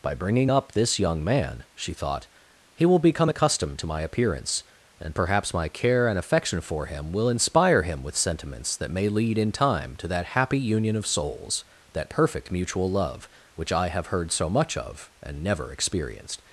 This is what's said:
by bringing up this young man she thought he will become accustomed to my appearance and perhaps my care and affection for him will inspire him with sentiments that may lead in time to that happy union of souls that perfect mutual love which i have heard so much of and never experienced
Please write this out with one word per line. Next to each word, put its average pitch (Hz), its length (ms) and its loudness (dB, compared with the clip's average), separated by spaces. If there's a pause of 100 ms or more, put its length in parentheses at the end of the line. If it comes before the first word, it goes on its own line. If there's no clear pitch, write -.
by 71 140 -2
bringing 120 360 2
up 135 240 2
this - 280 2
young 82 240 0
man 101 400 0 (100)
she - 180 -8
thought - 360 -4 (460)
he 165 120 4
will 180 140 8
become 160 300 4
accustomed 113 540 2
to - 60 -6
my 78 160 -2
appearance 80 640 -2 (360)
and - 160 -8
perhaps 98 380 2
my 82 140 0
care 123 400 2
and 101 100 2
affection 92 440 0
for 76 240 -4
him 73 260 -8
will 110 180 2
inspire 151 520 4
him 80 200 -4
with 71 140 -8
sentiments 71 600 -4
that - 140 -6
may 95 180 0
lead 110 300 2
in 107 140 2
time 82 460 0
to - 100 -8
that 90 260 -4
happy 131 260 2
union 107 360 2
of 107 100 -2
souls - 580 -4 (280)
that 73 180 -6
perfect - 400 0
mutual 92 400 0
love 92 380 -2 (280)
which 82 160 -4
i 85 160 2
have 85 200 -4
heard 87 240 -2
so 82 180 0
much 147 260 0
of - 360 -10 (100)
and 73 220 -10
never 69 280 -2
experienced 67 680 -6 (100)